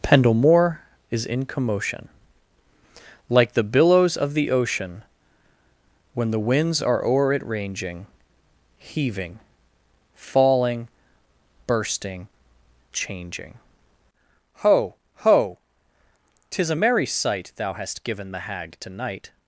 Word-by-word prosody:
Pendle 125 -5 +6
Moor 165 +7 +5 0.3
is 115 0 -2
in 130 +3 -3
commotion, 120 -7 -4 1.2
Like 120 0 +5
the 115 - +2
billows 170 +10 +5
of 145 0 -2
the 150 -1 0
ocean, 110 -6 -1 1.1
When 120 -2 -1
the 110 - -1
winds 150 +8 +1
are 125 - 0
o'er 135 +2 +3
it 140 - -3
ranging, 95 -4 -7 0.7
Heaving, 100 - -6 0.8
falling, 125 -3 +2 0.8
bursting, 95 0 -3 0.6
changing. 90 -3 -7 1.0
Ho! - - +3 0.2
ho! - - +4 0.9
'tis 175 -3 -2
a - - 0
merry 225 - +3
sight - - -2
Thou - - -4
hast - - -8
given 100 -4 -7
the 95 -2 -8
hag - - -9
to - - -11
night. 95 - -9
120 Hz, 110 wpm, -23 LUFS, 105-140 Hz, 1.2 s, Pendle